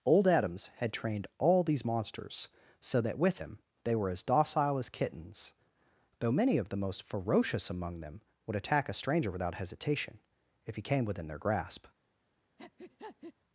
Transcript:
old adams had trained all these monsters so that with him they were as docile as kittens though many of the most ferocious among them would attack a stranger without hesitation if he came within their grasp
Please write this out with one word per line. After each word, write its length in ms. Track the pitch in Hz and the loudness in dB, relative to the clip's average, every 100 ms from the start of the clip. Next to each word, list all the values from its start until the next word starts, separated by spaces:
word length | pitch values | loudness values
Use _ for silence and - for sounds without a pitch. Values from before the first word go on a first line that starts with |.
old 240 | 127 175 190 | 8 6 8
adams 440 | 160 98 87 - - | 6 4 -4 -8 -4
had 140 | 117 | -4
trained 360 | - 113 107 98 _ | -2 -2 -4 -6 _
all 260 | 147 185 | 4 4
these 220 | 156 143 | 4 0
monsters 640 | 117 117 107 - - - - _ - _ | 0 -2 -2 -8 -8 -8 -8 _ -20 _
so 220 | - 123 | 0 2
that 160 | 113 113 | 2 2
with 220 | 185 - | 0 0
him 220 | 76 101 _ _ | -10 -12 _ _
they 120 | 117 | 0
were 160 | 113 98 | 0 0
as 120 | 92 | -2
docile 540 | - 127 151 156 143 139 | 2 4 4 2 2 0
as 140 | 123 | -4
kittens 640 | - 139 - 85 98 - _ _ _ _ _ _ _ | -4 -4 -4 -12 -10 -12 _ _ _ _ _ _ _
though 120 | 117 | 0
many 280 | 139 262 156 | 2 4 2
of 100 | 90 | 0
the 80 | 101 | -2
most 300 | 98 - - | -4 -4 -6
ferocious 640 | 104 90 180 240 101 - | -4 2 2 2 -2 -2
among 300 | 90 87 85 | -4 -4 -6
them 200 | 78 76 _ _ | -10 -14 _ _
would 120 | - 104 | -4 -4
attack 320 | - 147 - | 2 0 0
a 40 | |
stranger 380 | - - 165 110 | -4 0 0 0
without 240 | 90 87 | -2 -2
hesitation 640 | 87 95 - - 147 - - _ _ _ _ - | -2 -8 -4 -2 -2 -4 -12 _ _ _ _ -10
if 80 | |
he 80 | 110 | -10
came 220 | - 139 | -2 0
within 240 | 110 92 78 | 0 -4 -6
their 100 | 76 | -4
grasp 480 | 101 101 85 - - _ _ _ _ _ _ _ 330 _ 359 _ 415 - 330 _ _ | 0 0 -2 -12 -14 _ _ _ _ _ _ _ -20 _ -20 _ -14 -14 -18 _ _